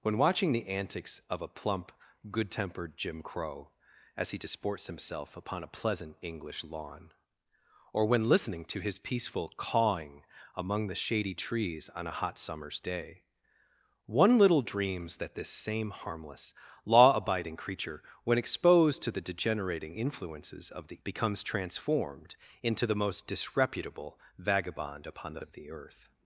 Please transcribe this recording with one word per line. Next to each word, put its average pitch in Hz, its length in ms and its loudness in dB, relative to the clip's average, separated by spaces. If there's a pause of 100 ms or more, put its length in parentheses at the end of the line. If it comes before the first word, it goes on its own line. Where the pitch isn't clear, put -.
When 107 140 2
watching 165 340 4
the 117 160 0
antics 95 600 -6
of 87 140 -2
a 85 40 -6
plump 95 440 -2 (400)
good 107 180 -2
tempered 87 480 -6
Jim 82 240 -6
Crow, 76 480 -6 (480)
as - 140 -2
he 104 60 -6
disports - 500 -4
himself 80 500 -8
upon 85 260 -8
a 80 100 -14
pleasant 90 500 -4
English 76 400 -10
lawn, 78 480 -12 (800)
or 107 140 4
when 113 200 4
listening 104 380 2
to - 140 -6
his 95 180 -2
peaceful - 600 -6
"cawing" 85 680 0 (320)
among 101 320 0
the 90 80 -4
shady 101 400 0
trees 90 540 -4
on 85 180 -6
a 82 100 -6
hot 87 220 -2
summer's 76 400 -6
day, 85 460 -8 (840)
one 190 320 8
little 180 240 8
dreams 95 540 -2
that - 180 -6
this - 140 -4
same 110 420 -2
harmless, 80 640 -10 (280)
law 120 320 10
abiding 90 420 0
creature, 85 440 -8 (220)
when 120 160 4
exposed 170 640 6
to - 80 -2
the 92 100 -4
degenerating 87 760 -2
influences 85 760 -6
of 80 160 -10
the 87 160 -12
becomes 104 380 0
transformed 90 920 -2 (280)
into 117 240 0
the 104 100 2
most 101 300 -2
disreputable 82 920 -2 (200)
vagabond 80 680 -2
upon 78 280 -10
the 80 80 -8
of - 120 -12
the 76 180 -14
earth. 76 380 -14 (180)